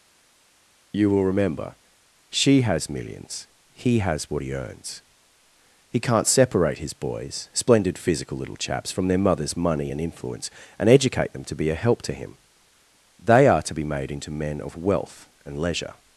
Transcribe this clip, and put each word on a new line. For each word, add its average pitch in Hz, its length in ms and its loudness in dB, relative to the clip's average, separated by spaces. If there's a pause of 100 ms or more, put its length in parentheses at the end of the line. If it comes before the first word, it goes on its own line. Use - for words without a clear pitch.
(960)
You 101 140 4
will 98 160 4
remember 92 520 -2 (540)
she 139 320 4
has 85 280 0
millions; 53 580 -12 (240)
he 120 280 0
has 82 280 -2
what 73 140 -4
he 65 120 -8
earns. - 500 -12 (880)
He 120 120 -2
can't 113 260 2
separate 90 520 4
his 73 140 -10
boys, 65 600 -8
splendid 101 440 4
physical 69 420 -2
little 53 180 -10
chaps, - 340 -6
from 92 160 -2
their 92 180 2
mother's 78 320 0
money 76 360 -2
and 71 100 -6
influence, 64 500 -8 (280)
and 101 100 2
educate 131 460 4
them 67 100 -12
to - 120 -10
be 78 120 -2
a 80 60 0
help 117 300 0
to - 100 -6
him. 50 240 -12 (840)
They 127 260 6
are 82 160 4
to - 100 -10
be 76 100 -4
made 71 280 -6
into 71 180 -10
men 76 320 -6
of - 160 -12
wealth 87 500 -4 (160)
and 71 140 -10
leisure. 82 400 -4 (180)